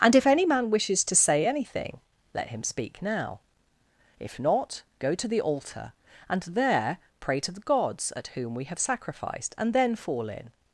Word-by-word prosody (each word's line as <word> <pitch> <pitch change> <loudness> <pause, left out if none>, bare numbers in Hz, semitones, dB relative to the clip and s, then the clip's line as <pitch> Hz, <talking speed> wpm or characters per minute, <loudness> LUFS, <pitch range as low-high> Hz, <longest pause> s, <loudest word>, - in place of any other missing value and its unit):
And 230 +3 +8
if 265 - +8
any 275 +7 +7
man 255 -8 +2
wishes 215 -3 +4
to 185 - -1
say 155 -3 +7
anything, 270 -1 -3 0.3
let - - -4
him - - -10
speak - - -5
now; - - -4 0.8
if - - -12
not, - - 0 0.2
go - - 0
to 240 - -3
the 230 -1 +1
altar 140 - -5 0.4
and 180 +1 -1
there 235 -1 +1 0.2
pray 135 0 -1
to 180 - -3
the 195 - -14
gods 255 +2 0
at 125 - -8
whom 120 -2 -7
we 125 +2 -6
have 170 +4 -10
sacrificed, 255 +3 -3
and 230 +2 -1
then 255 -3 +4
fall 115 - -5
in. 115 +3 -12
215 Hz, 185 wpm, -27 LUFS, -, 0.8 s, And